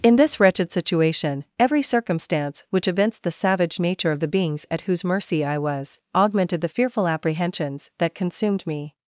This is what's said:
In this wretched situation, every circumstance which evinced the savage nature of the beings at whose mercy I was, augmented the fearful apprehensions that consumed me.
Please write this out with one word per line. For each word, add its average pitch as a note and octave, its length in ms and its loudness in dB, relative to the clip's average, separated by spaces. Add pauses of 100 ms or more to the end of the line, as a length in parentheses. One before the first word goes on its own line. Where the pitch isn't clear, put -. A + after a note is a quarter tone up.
In A#3 120 8
this D4 240 4
wretched F#3 320 4
situation, D#3+ 720 0 (140)
every C4+ 240 4
circumstance E3 880 -2
which F#3 160 0
evinced G3 340 0
the - 80 -2
savage F3+ 500 0
nature F3 320 0
of D3 80 -2
the D#3 80 0
beings D#3 440 -2
at D#3+ 100 -4
whose F3+ 220 -2
mercy F3 420 -2
I D3 140 -2
was, C#3+ 400 -6 (160)
augmented F#3 460 2
the E3+ 80 -2
fearful G3+ 420 0
apprehensions D#3+ 880 -4
that E3+ 180 -2
consumed G3 500 -2
me. D3 300 -6 (140)